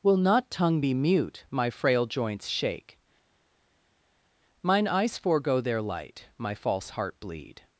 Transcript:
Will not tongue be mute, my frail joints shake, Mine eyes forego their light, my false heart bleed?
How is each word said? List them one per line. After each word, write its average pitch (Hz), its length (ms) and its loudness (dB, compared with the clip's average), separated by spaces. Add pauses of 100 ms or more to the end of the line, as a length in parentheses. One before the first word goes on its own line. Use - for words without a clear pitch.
Will 196 140 4
not 190 320 2
tongue 165 320 2
be 135 140 0
mute, 139 580 0
my 123 180 0
frail 123 360 2
joints 113 420 -4
shake, - 520 -6 (1600)
Mine 202 240 2
eyes 202 300 0
forego 147 420 2
their 117 220 0
light, 87 560 -8
my 107 160 -4
false 101 380 -4
heart 98 280 -6
bleed? 80 440 -12 (160)